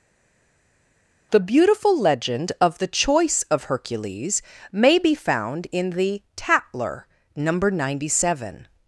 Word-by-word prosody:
The 215 - +6
beautiful 370 - +4
legend 140 - 0
of 175 -1 +3
the 185 -1 -3
"Choice 315 +3 +2
of 150 -3 +1
Hercules" 115 - -4 0.3
may 260 - +6
be 335 -4 +2
found 155 - -4
in 180 +1 -3
the 190 +3 -3
"Tatler," 330 -2 -1 0.3
number 165 +7 0
ninety 145 -4 -1
seven. 145 - -2
180 Hz, 115 wpm, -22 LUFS, -, 0.3 s, The